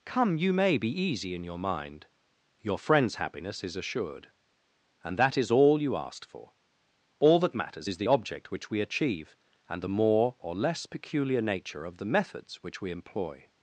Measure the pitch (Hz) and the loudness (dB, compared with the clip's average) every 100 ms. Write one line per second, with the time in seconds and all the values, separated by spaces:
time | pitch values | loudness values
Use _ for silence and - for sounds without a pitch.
0 | - 247 233 160 190 185 196 135 113 175 | -4 0 2 2 2 4 4 2 0 0
1 | 190 110 95 87 87 87 95 82 73 73 | -2 -2 -4 -6 -6 -4 -4 -4 -6 -14
2 | - _ _ _ _ _ 104 92 - 151 | -20 _ _ _ _ _ -4 -4 4 4
3 | 117 - 78 71 90 - 95 90 - 127 | 4 0 -6 -6 -10 -8 -8 -6 -6 -6
4 | 87 67 - _ _ _ _ _ _ _ | -6 -8 -18 _ _ _ _ _ _ _
5 | 85 90 131 135 113 120 143 151 147 90 | -6 2 2 2 2 6 6 6 0 -2
6 | 65 - - 57 57 _ _ _ _ _ | -6 -12 -16 -18 -18 _ _ _ _ _
7 | _ _ 151 170 160 113 78 - 80 87 | _ _ 6 6 4 -2 -6 -6 -6 -2
8 | 104 131 98 71 - 92 - 107 104 - | 2 2 0 -10 -8 -10 -4 -4 -2 -2
9 | 151 82 76 _ _ _ _ 87 92 101 | -2 -2 -8 _ _ _ _ -6 -2 2
10 | 110 107 123 - 85 87 143 165 - 156 | 4 4 2 -2 -8 -4 -4 -4 -10 -14
11 | - 151 135 127 110 95 - - 85 90 | -6 -4 0 0 0 -4 -6 -12 -12 -8
12 | 101 180 190 - - - 90 - 95 87 | 0 0 -2 -12 -16 -14 -12 -8 -8 -8
13 | - 107 85 69 _ _ | -8 -6 -6 -8 _ _